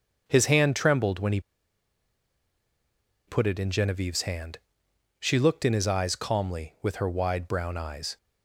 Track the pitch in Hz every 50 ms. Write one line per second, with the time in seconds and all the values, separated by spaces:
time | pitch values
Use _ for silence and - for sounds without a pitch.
0 | _ _ _ _ _ _ - 131 - - 147 151 147 143 127 - - 156 147 131
1 | 110 101 95 90 101 104 104 98 - _ _ _ _ _ _ _ _ _ _ _
2 | _ _ _ _ _ _ _ _ _ _ _ _ _ _ _ _ _ _ _ _
3 | _ _ _ _ _ _ - - 110 104 92 98 98 95 90 104 104 98 92 95
4 | 95 90 82 - - - 87 85 80 82 80 - _ _ _ _ _ _ _ _
5 | _ _ _ _ - - 143 127 127 165 156 _ - 127 113 107 95 104 98 95
6 | 92 92 - - - - 113 104 98 92 87 82 80 76 _ _ - 104 - -
7 | 101 92 87 90 90 90 90 90 85 - 95 90 87 87 87 82 82 78 73 71
8 | 80 - - _ _ _ _ _